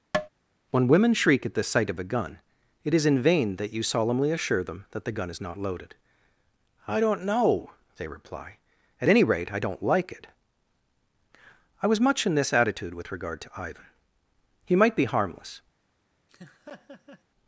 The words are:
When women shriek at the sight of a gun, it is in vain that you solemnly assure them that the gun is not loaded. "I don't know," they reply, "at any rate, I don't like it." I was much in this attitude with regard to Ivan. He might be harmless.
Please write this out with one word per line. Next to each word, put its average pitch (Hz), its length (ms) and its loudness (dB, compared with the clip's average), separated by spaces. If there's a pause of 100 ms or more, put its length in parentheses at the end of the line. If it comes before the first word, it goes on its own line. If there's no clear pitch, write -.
(720)
When 127 160 4
women 214 280 6
shriek 147 320 2
at 113 80 -6
the 107 80 0
sight 110 260 0
of 87 100 -6
a 92 60 -6
gun, 104 340 -6 (460)
it 151 80 0
is 156 140 2
in 135 160 4
vain 127 340 2
that 110 160 -6
you 113 80 -4
solemnly 123 500 0
assure 123 320 -2
them 85 280 -10
that 110 140 -10
the 120 80 -6
gun 95 180 -6
is 85 100 -12
not 92 180 -10
loaded. 95 380 -8 (960)
"I 214 100 -2
don't 214 240 0
know," 196 480 0 (240)
they 85 140 -10
reply, - 480 -14 (420)
"at 127 100 2
any 220 140 6
rate, 98 320 0
I 98 60 -4
don't 95 240 -4
like 165 280 -2
it." - 140 -18 (1600)
I 202 40 0
was 214 120 2
much 269 260 2
in 180 80 2
this 143 180 0
attitude 104 440 0
with 87 160 -10
regard 87 300 -8
to - 140 -16
Ivan. 85 300 -12 (800)
He 185 100 0
might 220 220 4
be 147 80 0
harmless. - 580 -4 (1900)